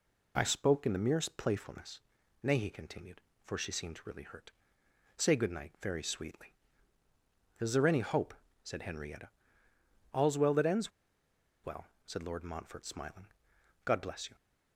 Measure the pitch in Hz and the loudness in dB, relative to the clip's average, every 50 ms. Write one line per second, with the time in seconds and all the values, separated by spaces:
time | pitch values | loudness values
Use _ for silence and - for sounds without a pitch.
0 | _ _ _ _ _ _ _ 127 117 - - - - 139 143 143 - 123 98 92 | _ _ _ _ _ _ _ 0 0 0 0 2 6 4 4 6 4 0 2 2
1 | 104 120 151 165 - - _ - - 120 104 98 - - - - - - - - | 2 2 2 2 0 -4 _ -4 0 0 0 0 -4 -12 -14 -14 -12 -12 -14 -14
2 | _ _ _ _ _ _ _ _ - 131 143 127 104 90 - - 80 - - - | _ _ _ _ _ _ _ _ 0 2 2 2 2 -2 -6 -8 -12 -10 -12 -12
3 | - 90 87 - _ _ _ _ _ - 98 95 - - 98 - - 85 80 - | -12 -12 -16 -18 _ _ _ _ _ -6 -4 -4 -4 -4 -6 -6 -6 -8 -10 -10
4 | - - - - 73 - - - _ - _ _ _ _ _ _ _ _ _ _ | -12 -12 -12 -12 -12 -14 -16 -16 _ -20 _ _ _ _ _ _ _ _ _ _
5 | _ _ _ - - - 160 120 113 95 87 76 73 - - _ - 104 87 80 | _ _ _ 0 4 4 4 4 4 0 -2 -6 -10 -12 -14 _ -4 -2 -2 -2
6 | 73 - - - 82 80 - _ - - _ _ _ _ _ _ _ _ _ _ | -2 -4 -6 -4 -8 -10 -10 _ -20 -20 _ _ _ _ _ _ _ _ _ _
7 | _ _ _ _ _ _ _ _ _ _ _ - 117 113 113 135 135 160 170 131 | _ _ _ _ _ _ _ _ _ _ _ -4 -2 2 4 6 6 6 6 4
8 | 101 - - 147 95 - - - _ _ _ _ _ - - 85 - 98 82 76 | 2 2 0 0 0 0 -6 -20 _ _ _ _ _ -10 -10 -6 -6 -6 -6 -6
9 | 73 73 78 - - - _ _ _ _ _ _ _ _ _ _ _ _ _ _ | -8 -8 -10 -12 -14 -18 _ _ _ _ _ _ _ _ _ _ _ _ _ _
10 | _ _ - 131 143 151 139 143 147 143 147 147 147 160 180 226 208 - _ _ | _ _ 2 4 4 4 6 6 4 6 6 4 4 4 4 2 0 -2 _ _
11 | _ _ _ _ _ _ _ _ _ _ _ _ _ 82 78 - - _ _ _ | _ _ _ _ _ _ _ _ _ _ _ _ _ -10 -10 -10 -12 _ _ _
12 | _ - - 92 82 85 85 85 82 85 82 82 - - - - - - - - | _ -8 -8 -6 -4 -4 -6 -6 -6 -6 -8 -8 -8 -10 -14 -12 -12 -10 -8 -8
13 | 71 76 - - 95 - _ _ _ _ _ _ _ _ _ _ _ - 117 95 | -10 -10 -10 -14 -20 -20 _ _ _ _ _ _ _ _ _ _ _ 2 2 2
14 | - 92 - - - - - _ _ _ _ _ _ _ _ | 2 -8 -8 -8 -10 -12 -12 _ _ _ _ _ _ _ _